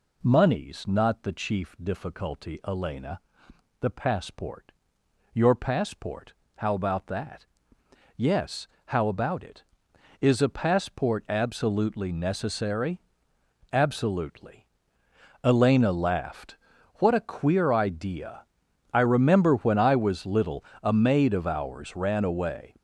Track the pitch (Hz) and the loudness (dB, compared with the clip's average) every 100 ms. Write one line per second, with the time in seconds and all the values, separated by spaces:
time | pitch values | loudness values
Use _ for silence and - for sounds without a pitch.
0 | _ _ - 135 190 92 67 - - 98 | _ _ 2 6 4 2 -6 -10 -2 0
1 | 113 110 - 87 - 104 87 - 92 90 | 2 0 -8 -8 -4 -4 -4 -8 -6 -6
2 | 90 - 90 73 87 78 - 95 90 69 | -8 -8 -8 -8 -10 -10 -6 -6 -6 -8
3 | 65 82 _ _ - - _ _ 127 - | -12 -14 _ _ -20 -20 _ _ -6 -2
4 | 131 104 - - 85 - _ _ _ _ | -2 -2 -6 -12 -12 -12 _ _ _ _
5 | _ _ _ 113 117 123 - 131 208 - | _ _ _ 2 4 4 -2 -4 -6 -8
6 | 87 67 - _ _ _ 107 101 98 95 | -12 -12 -16 _ _ _ -4 -2 -2 -4
7 | - 98 151 - _ _ _ _ _ _ | -4 -10 -10 -16 _ _ _ _ _ _
8 | _ - 127 185 80 - - _ - 123 | _ -4 -2 0 -4 -12 -16 _ -6 -2
9 | 107 95 127 180 - - _ _ _ _ | 0 -2 -4 -6 -12 -20 _ _ _ _
10 | _ _ 165 123 139 - 160 190 - - | _ _ 2 2 0 0 0 0 -2 -4
11 | 127 110 - 104 120 - 113 104 107 101 | -2 -2 -2 -2 -2 -2 -2 0 -2 -2
12 | 95 85 87 98 110 - 104 104 139 180 | -6 -2 -4 -4 -6 -4 -4 -2 -4 -6
13 | _ _ _ _ _ _ _ 127 147 - | _ _ _ _ _ _ _ 0 0 0
14 | 117 92 78 - - - _ _ _ _ | -2 -2 -6 -10 -20 -20 _ _ _ _
15 | _ _ - _ 123 123 123 135 110 87 | _ _ -20 _ 2 6 6 6 4 2
16 | 87 87 67 - - - _ _ _ _ | 0 -2 -4 -16 -20 -20 _ _ _ _
17 | 208 233 - - 143 190 160 117 104 82 | 2 2 -4 -2 0 2 2 2 0 -4
18 | 98 82 - - _ _ _ _ _ 117 | -8 -8 -10 -16 _ _ _ _ _ 2
19 | 123 123 135 190 170 131 117 104 120 135 | 4 4 6 6 4 4 2 4 4 2
20 | 107 92 95 107 87 71 - - 107 107 | 0 -2 -2 -2 0 -6 -12 -6 0 4
21 | 120 143 139 98 82 76 69 65 - 90 | 4 4 2 2 -2 -4 -6 -10 -14 -4
22 | 95 104 98 87 87 69 - _ | -2 0 0 -2 -4 -6 -14 _